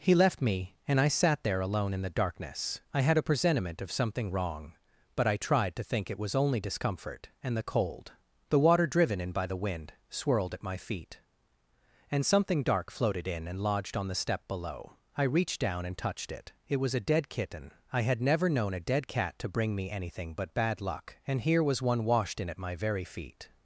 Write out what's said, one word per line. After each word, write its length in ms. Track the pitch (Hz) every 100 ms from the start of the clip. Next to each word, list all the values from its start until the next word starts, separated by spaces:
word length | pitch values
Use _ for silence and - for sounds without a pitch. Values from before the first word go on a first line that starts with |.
He 120 | -
left 260 | 175 185 -
me, 320 | 123 95 92 _ -
and 120 | 135
I 100 | 143
sat 340 | - 170 151
there 180 | 110 95
alone 320 | 95 104 101
in 80 | 95
the 180 | 95 87
darkness. 640 | 92 - - - - - _
I 100 | 143
had 180 | 135 156
a 40 |
presentiment 600 | - 143 175 139 90 85
of 80 | 92
something 400 | - 117 127 104
wrong, 420 | 92 90 76 73 - _ _ _
but 120 | - 117
I 100 | 104
tried 380 | - 139 98
to 80 | -
think 260 | - 113 95
it 80 | 104
was 160 | 104
only 260 | 135 143 120
discomfort 720 | 98 - 113 90 - 64 - _
and 120 | 135
the 60 | 113
cold. 520 | - 120 92 - - - _ _ _
The 100 | 147
water, 280 | 156 170 160
driven 340 | 170 156 95
in 100 | 90
by 140 | 90
the 160 | 92 92
wind, 320 | 101 85 76 - _
swirled 460 | - - 117 92
at 80 | -
my 120 | 101
feet. 440 | 92 - 98 - - _ _ _ _ _ _ _ _ _
And 160 | 143
something 380 | 135 196 196 160
dark 280 | 131 98 -
floated 360 | - 113 95 87
in 200 | 85 82
and 140 | 92
lodged 340 | 104 101 95
on 120 | 107 95
the 80 |
step 320 | 90 - 98 -
below. 460 | 95 85 67 - - _
I 160 | - 139
reached 300 | 151 180 -
down 240 | 107 87
and 100 | 90
touched 360 | 90 104 - -
it. 200 | 80 - _ _
It 100 | 139
was 180 | 131
a 120 | 123 98
dead 220 | 156 143
kitten. 400 | - 98 78 69 - _
I 80 | 127
had 220 | 113 117
never 260 | 131 156 180
known 240 | 139 104
a 140 | 92 82
dead 180 | 135 131
cat 300 | 120 90 -
to 120 | 101
bring 260 | 113 110
me 160 | 101 92
anything 420 | 101 87 - 82
but 220 | 80 92
bad 260 | - 113 107
luck, 360 | 95 78 - - -
and 140 | 135
here 200 | 143 165
was 180 | 151 131
one 260 | 123 120
washed 340 | 110 117 98 -
in 100 | 90
at 80 | 82
my 180 | 92
very 280 | 87 107 101
feet. 480 | 90 - 71 _ - _